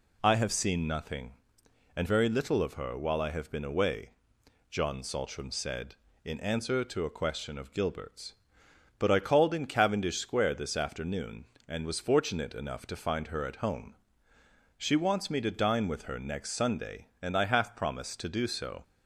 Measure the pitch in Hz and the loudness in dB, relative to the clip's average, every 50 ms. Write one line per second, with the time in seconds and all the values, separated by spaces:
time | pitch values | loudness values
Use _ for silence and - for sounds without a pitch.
0 | _ _ _ _ - 107 110 110 117 101 - - - 101 90 85 82 78 78 78 | _ _ _ _ 4 4 6 6 4 0 0 0 2 2 2 2 2 0 -2 -4
1 | - - 78 69 64 60 - _ _ _ _ _ _ _ _ _ _ _ _ 85 | -4 -6 -8 -8 -8 -12 -16 _ _ _ _ _ _ _ _ _ _ _ _ -4
2 | 90 85 104 110 113 117 110 131 - - 160 110 80 69 - - 69 62 62 65 | 0 2 4 4 4 4 2 0 0 2 0 2 2 0 -2 -6 -6 -6 -4 -2
3 | 73 78 78 80 78 78 80 82 73 - - 78 71 69 - 87 101 90 64 52 | 0 0 2 2 0 -2 -2 -6 -6 -4 -6 -6 -4 -2 0 2 2 2 0 -2
4 | - - _ _ _ _ _ _ _ - _ _ _ _ - - 80 71 67 65 | -8 -14 _ _ _ _ _ _ _ -20 _ _ _ _ -2 0 0 0 -2 -6
5 | 65 - - 69 65 - - - 67 65 - - - 69 65 60 62 67 - _ | -8 -6 -4 -4 -4 -4 -8 -10 -8 -6 -6 -6 -4 -4 -6 -6 -8 -10 -14 _
6 | _ _ _ _ _ 78 78 - - 101 110 113 113 - 131 127 123 123 - 95 | _ _ _ _ _ -8 -6 -4 -2 0 0 0 0 0 0 0 0 -2 -2 -2
7 | 82 76 - - 85 80 78 - - - 73 69 67 - - 101 98 87 - - | -2 -2 -2 0 -2 -2 -2 -2 -8 -8 -8 -10 -10 -6 -2 0 0 0 -2 -4
8 | - - _ - - - - _ _ _ _ - - - - _ _ _ _ _ | -12 -12 _ -14 -14 -14 -14 _ _ _ _ -20 -20 -20 -20 _ _ _ _ _
9 | 104 101 98 98 - - 143 147 165 170 165 165 143 - - 117 107 104 104 104 | 4 6 6 6 6 6 8 8 8 6 4 -2 -4 -2 4 4 6 6 6 2
10 | 95 90 82 - - - - 123 110 80 71 62 73 - - 80 76 71 - - | 0 0 -2 -4 -6 0 2 2 4 4 2 0 -4 -4 -2 -2 -2 -2 -4 -6
11 | 80 85 98 92 71 57 55 57 - _ _ - - - 82 82 80 80 80 - | -4 -4 -2 -4 -4 -6 -10 -14 -16 _ _ -20 -12 -8 -6 -4 -4 -4 -4 -4
12 | - - 131 147 143 - 98 82 71 - - 58 71 69 64 - - - 90 - | 2 4 4 4 4 2 -2 -2 -4 -4 -6 -8 -6 -6 -8 -8 -8 -10 -12 -4
13 | - 85 80 78 76 - 82 76 71 65 65 - - 110 82 58 50 - - _ | -2 -2 0 0 -2 -4 -4 -4 -4 -4 -4 -4 -4 -4 -2 -4 -8 -14 -20 _
14 | _ _ _ _ _ _ _ - _ _ _ _ _ _ _ _ - - 147 151 | _ _ _ _ _ _ _ -20 _ _ _ _ _ _ _ _ 0 2 2 4
15 | 165 190 196 190 196 - 156 139 110 110 95 - 107 104 113 117 107 90 76 67 | 4 2 2 0 -2 -2 -2 0 0 -2 0 2 2 2 4 2 2 0 -2 -4
16 | - - 67 62 65 69 73 71 - - - - 117 123 107 78 55 53 50 50 | -4 -8 -8 -6 -4 -6 -6 -6 -6 -8 -2 0 0 0 0 -2 -4 -8 -10 -12
17 | - _ _ _ - 90 92 95 101 98 123 120 113 - - - 95 78 65 64 | -16 _ _ _ -6 0 2 2 4 4 4 4 4 0 -4 -4 -2 -2 -2 -4
18 | 65 - - - - 87 90 113 120 117 - - 69 62 50 50 - _ _ _ | -8 -10 -10 -8 -8 -4 -2 -2 -2 -2 -4 -6 -6 -8 -10 -12 -16 _ _ _
19 | _ | _